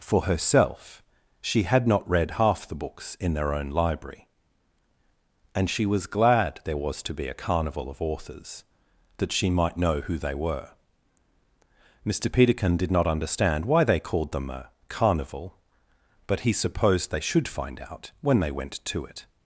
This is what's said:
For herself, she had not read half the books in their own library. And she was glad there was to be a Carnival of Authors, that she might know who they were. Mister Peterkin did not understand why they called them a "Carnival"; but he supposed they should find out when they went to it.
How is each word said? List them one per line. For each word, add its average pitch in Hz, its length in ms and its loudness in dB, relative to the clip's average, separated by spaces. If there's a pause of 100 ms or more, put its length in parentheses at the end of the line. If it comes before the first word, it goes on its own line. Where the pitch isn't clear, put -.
For 90 240 2
herself, - 760 0 (380)
she - 220 0
had 120 240 2
not 104 220 2
read 85 220 2
half 107 360 2
the - 80 -10
books - 460 -10
in 87 120 0
their 76 200 0
own 71 160 -4
library. 80 580 -2 (1300)
And 95 140 2
she - 160 0
was 101 220 0
glad 110 580 2
there 73 180 -2
was 71 200 -4
to 80 100 -6
be 71 140 -6
a 65 80 -8
Carnival 76 540 -2
of 69 120 -10
Authors, - 640 -8 (520)
that 92 140 -2
she - 180 0
might 87 280 2
know 85 240 2
who 85 160 -4
they 69 160 -4
were. 73 380 -4 (1300)
Mister - 260 -2
Peterkin 117 480 4
did 85 140 0
not 85 160 4
understand 80 580 0
why 151 180 2
they 107 160 2
called 78 320 -2
them 69 180 -6
a 65 220 -12 (180)
"Carnival"; 80 680 -2 (680)
but 95 140 0
he 117 140 0
supposed - 580 0
they 78 100 -4
should - 260 0
find 65 320 -8
out - 320 -14 (100)
when 139 180 4
they 78 120 2
went 69 340 -8
to 73 200 -6
it. - 220 -18 (180)